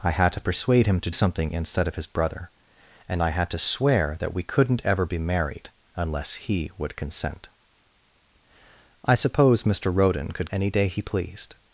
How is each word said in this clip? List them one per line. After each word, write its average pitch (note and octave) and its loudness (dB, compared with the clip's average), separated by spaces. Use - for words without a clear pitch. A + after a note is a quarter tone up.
I F2+ 2
had F2+ 2
to - -6
persuade - 2
him F#2 4
to - -4
something E2+ 0
instead E2+ -2
of E2 -6
his - -8
brother, D#2+ -4
and F2 -2
I E2 2
had E2+ 0
to E2+ -4
swear F#2+ 0
that E2+ -6
we F2+ -2
couldn't B2+ 0
ever F#2+ 0
be E2+ -4
married E2 -2
unless D#2 -4
he F2 -4
would D2+ -8
consent. - -4
I B2+ 6
suppose B2 4
Mister G2 2
Roden F2+ 2
could E2+ -6
any G2 -2
day G2+ 2
he G2+ -4
pleased." F2+ -6